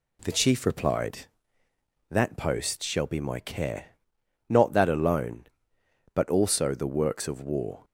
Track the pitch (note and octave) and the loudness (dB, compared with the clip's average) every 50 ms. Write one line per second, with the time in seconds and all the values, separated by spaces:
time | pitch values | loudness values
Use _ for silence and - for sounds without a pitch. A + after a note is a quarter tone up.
0 | _ _ _ _ - - E2+ - - C3 C3 - - F#2 - - - D#2 A#1+ A1+ | _ _ _ _ -6 -4 -2 2 2 2 2 2 0 -2 -2 0 0 0 0 0
1 | A#1+ A1 - - - _ _ _ _ _ _ _ _ _ _ _ _ _ _ _ | -4 -6 -8 -12 -20 _ _ _ _ _ _ _ _ _ _ _ _ _ _ _
2 | _ _ D#2 G#2 A#2 - - - - E2 C2 A#1 - - - - - - - F2 | _ _ 2 2 2 2 -2 -4 -2 -2 -2 -2 -2 -6 -6 -6 -8 -4 -2 -2
3 | D2+ C#2 D#2+ D2+ C#2+ C2+ B1 B1 _ - - - D#2+ C2 A1 G1+ - - _ _ | -2 -2 -2 -4 -4 -4 -6 -6 _ -10 -6 -6 -4 -4 -6 -8 -12 -16 _ _
4 | _ _ _ _ _ _ _ _ _ _ A2+ A#2+ A2+ - - G2+ F#2+ F2 D#2 D#2 | _ _ _ _ _ _ _ _ _ _ 6 6 6 6 6 4 4 4 2 2
5 | D#2 E2+ E2+ D#2 B1 A#1+ A1+ A#1 - _ _ _ _ _ _ _ _ _ _ _ | 2 2 2 2 0 -4 -8 -12 -18 _ _ _ _ _ _ _ _ _ _ _
6 | _ _ _ F2+ - - F2 F#2+ G#2 G2 - - D2 C#2 C2+ B1+ C#2+ C#2 C2+ D2+ | _ _ _ -2 0 2 4 2 4 2 2 0 0 -2 -2 -2 -4 -4 -2 0
7 | D#2 D#2 - - - D#2 C#2 B1+ C#2 C#2 D2 C#2 A#1 G1+ G1+ - - _ | 0 0 -2 -4 -8 -8 -8 -8 -6 -4 -4 -4 -4 -6 -10 -14 -18 _